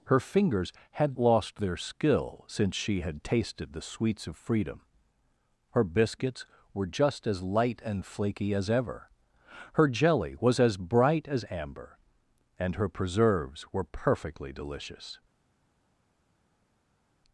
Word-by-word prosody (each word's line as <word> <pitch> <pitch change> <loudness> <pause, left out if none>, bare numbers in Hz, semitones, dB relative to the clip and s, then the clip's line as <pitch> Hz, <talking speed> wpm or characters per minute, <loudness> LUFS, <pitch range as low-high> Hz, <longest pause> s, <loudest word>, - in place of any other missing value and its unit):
Her 130 -1 +5
fingers 160 - +1 0.2
had 150 -4 0
lost 115 -4 +4
their 95 -5 -2
skill - - 0
since 100 -3 -1
she 100 -5 -1
had 80 -4 -7
tasted 115 -3 -2
the - - -9
sweets 110 -3 -3
of 80 -4 -10
freedom. 110 +1 -2 0.9
Her 120 - +4
biscuits 115 +7 0 0.3
were 100 -1 -3
just 145 - +1
as 100 -5 -1
light 110 +5 +1
and 100 -5 -5
flaky 100 0 -3
as 100 0 -1
ever. 120 +1 -1 0.6
Her 160 -1 +7
jelly 135 - +3
was 125 +2 +4
as 120 -5 +5
bright 125 - +3
as 130 -7 -2
amber, 75 -7 -10 0.6
and 90 -1 -2
her 105 -3 0
preserves 90 - +1
were - - -1
perfectly 70 -1 -3
delicious. 70 +1 -11
105 Hz, 130 wpm, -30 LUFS, 90-120 Hz, 0.9 s, Her